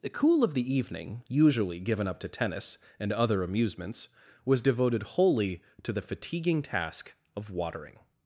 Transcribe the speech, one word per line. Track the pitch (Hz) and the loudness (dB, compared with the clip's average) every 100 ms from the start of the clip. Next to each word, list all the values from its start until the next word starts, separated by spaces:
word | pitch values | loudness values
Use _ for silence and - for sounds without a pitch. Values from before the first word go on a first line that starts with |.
The | - | -8
cool | - 302 339 | 2 4 4
of | 226 | 4
the | 135 123 | 0 0
evening, | 135 113 82 85 113 - | -2 -2 -8 -8 -12 -2
usually | 135 156 120 95 87 | 6 6 6 0 -2
given | 95 101 98 | -2 0 -2
up | 90 | -2
to | 90 | -8
tennis | - 110 87 - - - _ | -2 -2 -2 -10 -14 -20 _
and | 101 | -4
other | 104 117 101 | 0 2 2
amusements, | 87 101 113 - 87 90 - _ - _ | 2 0 0 -2 -10 -10 -16 _ -20 _
was | - 131 | 0 2
devoted | 131 120 123 117 | 2 2 2 0
wholly | 101 - 185 127 98 90 _ - | -2 2 4 4 0 -2 _ -10
to | - | -6
the | 101 | -6
fatiguing | - 95 - 175 165 160 | -6 -10 -6 -4 0 -2
task | 143 95 80 - - _ _ | -2 -4 -4 -8 -16 _ _
of | - 104 | -12 -8
watering. | 90 82 78 73 - _ _ | -6 -4 -6 -14 -20 _ _